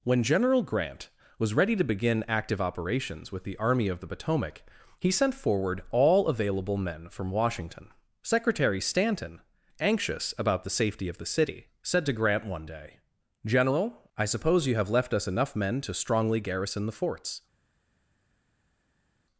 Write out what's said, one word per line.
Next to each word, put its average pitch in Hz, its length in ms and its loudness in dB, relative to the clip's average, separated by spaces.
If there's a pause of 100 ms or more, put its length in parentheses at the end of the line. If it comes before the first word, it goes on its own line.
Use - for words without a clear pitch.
When 123 200 4
General 233 400 4
Grant 85 480 -4 (260)
was 107 160 0
ready 196 220 4
to 190 80 2
begin 113 440 2
active 110 320 -2
operations 90 720 -4
with 95 120 -6
the 98 140 -6
Army 120 300 2
of 90 120 -2
the 87 80 -10
Potomac, 110 560 -4 (380)
he 180 100 2
sent 269 240 2
forward 95 560 0
all 160 380 4
available 101 480 -2
men 85 320 -4
from 95 240 -6
Washington. 104 580 -4 (320)
Secretary 214 580 2
Stanton, 180 600 -2 (400)
anxious 202 580 -2
about 101 240 2
the 92 80 -6
safety 104 380 -2
of 82 80 -8
the 85 80 -12
city, - 420 -2 (160)
said 175 220 0
to 139 80 0
Grant 107 320 0
one 85 200 -6
day: 78 360 -14 (440)
"General, 131 720 0
I 107 100 -2
suppose 156 420 2
you 123 80 2
have 107 180 0
left 123 220 2
us 101 120 0
enough 107 280 -2
men 104 260 0
to - 140 -8
strongly 110 460 0
garrison 101 440 -4
the 110 120 -6
forts?" - 440 -6 (2000)